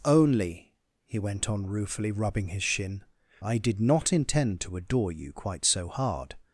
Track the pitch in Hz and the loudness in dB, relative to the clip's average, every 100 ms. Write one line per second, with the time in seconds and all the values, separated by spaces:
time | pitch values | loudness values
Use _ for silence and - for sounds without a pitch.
0 | 147 156 151 120 90 85 _ _ _ _ | 6 6 8 4 2 -6 _ _ _ _
1 | _ 110 101 101 - 104 98 104 101 - | _ -4 -4 -4 -2 -2 -2 -4 -4 -4
2 | 107 104 107 107 95 98 - - 95 98 | -4 -2 -2 -2 -4 -4 -4 -4 -6 -8
3 | - _ _ _ 101 117 117 101 117 156 | -14 _ _ _ -2 0 0 2 4 4
4 | - 175 135 151 123 92 - 90 87 127 | 4 2 4 2 2 -2 -6 -8 -2 0
5 | 98 80 71 - 104 92 - 98 87 - | 0 -4 -10 -8 -8 -2 0 0 -4 -4
6 | 131 78 65 - _ | -2 -4 -8 -16 _